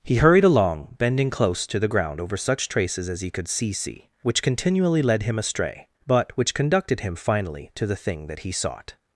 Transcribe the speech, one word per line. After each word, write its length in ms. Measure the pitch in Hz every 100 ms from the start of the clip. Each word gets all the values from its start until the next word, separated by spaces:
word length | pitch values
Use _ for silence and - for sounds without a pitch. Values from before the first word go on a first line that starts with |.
He 120 | -
hurried 280 | 120 160 185
along, 520 | 196 131 95 78 71 -
bending 320 | 120 131 135
close 380 | - 101 90 -
to 120 | 104
the 80 | 104
ground 320 | 107 82 76
over 160 | 87
such 320 | 95 - 131 -
traces 400 | 120 92 - 90
as 140 | 90
he 80 | 92
could 180 | 92 85
see 240 | - 110
see, 380 | 95 - 57 _ _
which 200 | 123 -
continually 580 | - 123 180 185 180 160
led 220 | 131 110
him 140 | 110 110
astray, 500 | - - 80 - - _ -
but 280 | 123 -
which 200 | - 120
conducted 460 | - 143 185 - 113
him 140 | 101
finally 560 | 87 - 104 92 71 -
to 100 | -
the 100 | 107
thing 320 | 98 - 78 76
that 120 | 78
he 120 | 92
sought. 440 | 90 80 58 - - _